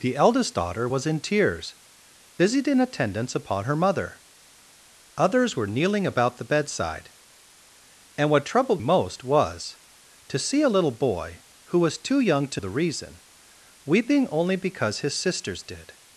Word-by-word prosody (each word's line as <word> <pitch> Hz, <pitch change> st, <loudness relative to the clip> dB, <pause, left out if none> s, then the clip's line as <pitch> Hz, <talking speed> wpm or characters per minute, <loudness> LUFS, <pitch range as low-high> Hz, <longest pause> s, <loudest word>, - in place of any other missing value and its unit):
The 125 Hz, 0 st, -2 dB
eldest 215 Hz, -, +4 dB
daughter 110 Hz, +8 st, -2 dB
was 135 Hz, +2 st, -2 dB
in 155 Hz, 0 st, -1 dB
tears, 205 Hz, +7 st, 0 dB, 0.6 s
busied 255 Hz, -, +3 dB
in 270 Hz, -3 st, +4 dB
attendance 125 Hz, -, -2 dB
upon 100 Hz, +3 st, -4 dB
her 145 Hz, +1 st, 0 dB
mother; 190 Hz, +5 st, -1 dB, 1.0 s
others 250 Hz, -3 st, +2 dB
were 105 Hz, -, -2 dB
kneeling 180 Hz, -, 0 dB
about 125 Hz, -4 st, +1 dB
the -, -, -11 dB
bedside: 145 Hz, -, -2 dB, 1.1 s
and 145 Hz, +1 st, +2 dB
what 145 Hz, -1 st, +4 dB
troubled 250 Hz, -, +1 dB
most, -, -, +1 dB
was, -, -, 0 dB, 0.5 s
to -, -, -4 dB
see 285 Hz, +2 st, +1 dB
a 275 Hz, -8 st, +3 dB
little 175 Hz, -7 st, +3 dB
boy, 115 Hz, -, -4 dB, 0.3 s
who 175 Hz, -, +3 dB
was 165 Hz, -4 st, +2 dB
too 275 Hz, +1 st, 0 dB
young 145 Hz, -, +2 dB
to 145 Hz, +2 st, -6 dB
the 100 Hz, -9 st, -6 dB
reason, 155 Hz, -, -4 dB, 0.6 s
weeping 245 Hz, -, +3 dB
only 170 Hz, +5 st, 0 dB
because 160 Hz, -, -3 dB
his 145 Hz, -1 st, -3 dB
sisters 105 Hz, -, -3 dB
did. 85 Hz, -3 st, -16 dB
155 Hz, 150 wpm, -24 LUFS, 125-205 Hz, 1.1 s, eldest